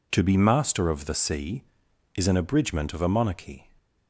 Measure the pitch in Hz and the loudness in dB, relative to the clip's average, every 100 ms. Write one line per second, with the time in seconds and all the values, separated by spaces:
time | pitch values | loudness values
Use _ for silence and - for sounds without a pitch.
0 | _ - 90 95 104 131 143 - 85 76 | _ 0 4 4 4 4 0 -2 -2 -2
1 | 73 76 - 78 73 127 _ _ _ _ | -4 -6 -4 -4 -6 -10 _ _ _ _
2 | _ - 92 92 87 147 - 80 76 80 | _ -2 2 2 2 0 0 -4 -4 -2
3 | 87 107 113 92 - 69 _ _ _ _ | 0 2 0 -4 -12 -18 _ _ _ _